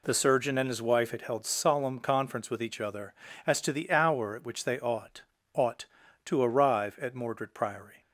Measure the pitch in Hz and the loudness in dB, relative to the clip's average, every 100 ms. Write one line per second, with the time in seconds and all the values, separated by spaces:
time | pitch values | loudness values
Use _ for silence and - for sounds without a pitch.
0 | - 123 143 135 139 131 131 113 117 120 | 0 2 4 4 2 -2 -2 -2 2 2
1 | 117 117 - 113 - - 170 143 135 131 | 2 -4 -6 -6 -4 2 2 2 0 -2
2 | - 135 135 123 - 110 117 - 107 101 | 0 0 0 -6 -6 -6 -6 -4 -6 -6
3 | 101 _ - - - 147 - 143 165 156 | -12 _ -20 -6 -2 0 0 -4 0 4
4 | 160 139 104 110 120 - - 127 120 113 | 4 2 -2 -6 -10 -6 -4 -2 -2 -4
5 | - - - _ _ - 120 - - _ | -6 -20 -20 _ _ 0 0 0 -18 _
6 | - _ - 151 120 127 139 113 104 - | -20 _ -2 2 4 6 6 4 0 -6
7 | 131 127 117 110 107 - 107 98 101 - | -8 -6 -8 -6 -10 -4 -4 -4 -16 -20
8 | _ | _